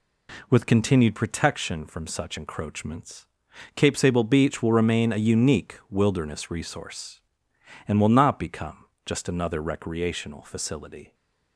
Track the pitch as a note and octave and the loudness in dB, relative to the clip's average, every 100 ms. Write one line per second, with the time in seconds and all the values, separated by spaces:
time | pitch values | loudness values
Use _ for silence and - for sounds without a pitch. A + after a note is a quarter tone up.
0 | _ _ _ - - B2 - A#2 - C3 | _ _ _ -20 2 2 4 2 4 4
1 | A#2 G#2+ A2 - D3 - - E2 D2+ E2+ | 4 2 -6 0 0 0 -8 -8 -10 -12
2 | D#2+ - E2 - D2+ - D#2 - - D#2 | -10 -8 -10 -10 -10 -10 -10 -10 -10 -12
3 | - - _ _ _ - - - D3 C#3 | -14 -20 _ _ _ -20 -16 2 2 4
4 | C3+ B2 A2 C#3 C3+ - A#2 A2+ A2+ A2+ | 4 4 2 4 2 0 2 4 4 2
5 | A#2 G#2+ A2 A2+ B2+ A2+ - - _ G2 | 0 0 2 4 4 2 -2 -20 _ 0
6 | G2+ F2+ D2+ D2+ - E2+ D#2+ E2+ - - | 0 0 -6 -10 -8 -8 -8 -12 -14 -16
7 | - - _ _ _ _ _ - - G#2 | -18 -20 _ _ _ _ _ -16 -2 2
8 | G#2+ A#2+ C#3+ - E2 - D#2 - _ _ | 6 6 4 0 -8 -8 -12 -14 _ _
9 | - - - F2 E2+ E2 D#2+ D#2 F2 E2 | -10 -8 -6 -4 -4 -4 -6 -8 -8 -6
10 | F2 E2+ - D2 - D#2 - D2+ D2 D2+ | -4 -6 -12 -16 -16 -12 -10 -10 -14 -18
11 | - _ _ _ _ | -20 _ _ _ _